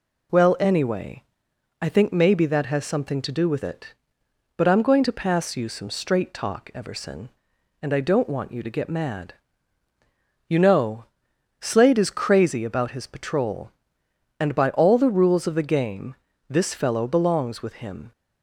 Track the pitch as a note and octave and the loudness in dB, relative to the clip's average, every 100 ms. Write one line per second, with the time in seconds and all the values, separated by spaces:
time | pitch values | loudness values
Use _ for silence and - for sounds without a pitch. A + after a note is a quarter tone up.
0 | _ _ _ F3 F3+ F3+ G3 F3+ B2+ G#2 | _ _ _ 4 4 4 2 2 0 -4
1 | - - _ _ _ _ _ _ E3 G3+ | -8 -14 _ _ _ _ _ _ -2 0
2 | G#3 F3+ E3+ F#3+ D#3 D3+ C3+ D3 - D3+ | 2 2 4 4 2 0 -2 -4 -4 -6
3 | C#3 C#3 C3 C3+ E3+ C#3 F2+ - - _ | -4 -6 -4 -2 -2 -2 -6 -10 -18 _
4 | _ _ _ _ _ - F3 G3 A3+ C4+ | _ _ _ _ _ 0 4 4 4 4
5 | B3+ - F#3+ F3 - - A2+ - G2+ - | 2 -2 -2 0 -2 -8 -8 -8 -10 -10
6 | - F#3 - - G#2 F#2 - - G#2+ - | -2 0 -2 -6 -6 -6 -12 -14 -12 -12
7 | - C#2+ B2 _ _ _ _ _ D3 C#3 | -12 -12 -14 _ _ _ _ _ -2 -2
8 | C3+ G#3 B3 C3+ G#2 A#2+ A2+ B2+ - D#3+ | 2 2 0 -6 -6 -8 -6 -6 -4 -4
9 | D3+ G2 E2 - _ _ _ _ _ _ | -4 -6 -12 -20 _ _ _ _ _ _
10 | _ _ _ _ _ E3 F#3+ F3+ A2+ A2+ | _ _ _ _ _ 4 4 4 0 -6
11 | - _ _ _ _ _ - A3 C4+ A3 | -16 _ _ _ _ _ 0 4 6 4
12 | F#3+ - - G3 F3 B2+ A2+ B2+ B2 B2+ | 0 -2 2 4 4 0 -4 -4 -4 -8
13 | - - - D3+ A#2 F2+ - _ _ _ | -14 -16 -4 -2 -2 -6 -12 _ _ _
14 | _ _ _ _ D3+ C#3 C3+ - E3+ A#3+ | _ _ _ _ -2 2 0 4 4 4
15 | C4 F#3 F3+ F3+ F3 D#3 D3 D3+ A#2+ G2 | 2 2 2 2 0 -4 0 -2 -2 -8
16 | A2+ - _ _ _ C#3 G3 - C3+ A2+ | -12 -16 _ _ _ -2 -2 -4 -2 -2
17 | B2 E3+ F3 E3 B2 A2+ A2 - A2 F2 | 0 0 2 0 -4 -8 -12 -10 -14 -12
18 | D2+ _ _ _ | -16 _ _ _